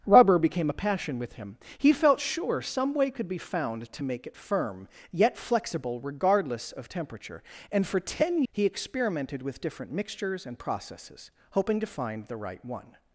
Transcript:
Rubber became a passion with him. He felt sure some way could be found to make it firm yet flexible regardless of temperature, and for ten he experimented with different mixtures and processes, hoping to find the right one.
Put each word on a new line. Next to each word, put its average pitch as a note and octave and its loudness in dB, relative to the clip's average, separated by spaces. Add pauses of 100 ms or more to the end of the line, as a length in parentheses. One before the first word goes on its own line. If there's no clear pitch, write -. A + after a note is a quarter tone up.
Rubber G3 10
became D#3+ 2
a D#3 -2
passion F#3 -2
with A#2+ -6
him. G2+ -12 (200)
He D4 6
felt D4 4
sure B3 -2
some C4+ -2
way C#4 2
could A3+ -6
be F3+ -4
found A#2 -4
to - -8
make B2+ -4
it - -14
firm G#2 -4 (220)
yet F#3+ 4
flexible C3 -2
regardless D3 0
of - -12
temperature, A#2 -10 (300)
and G3 2
for G3 0
ten E4 0 (100)
he G#3 0
experimented E3+ -2
with C3 -8
different C#3+ -8
mixtures F#3 -6
and B2 -10
processes, - -8 (200)
hoping G#3+ 0
to G#3+ -2
find A2 -6
the A#2+ -8
right G2+ -8
one. A2 -10 (180)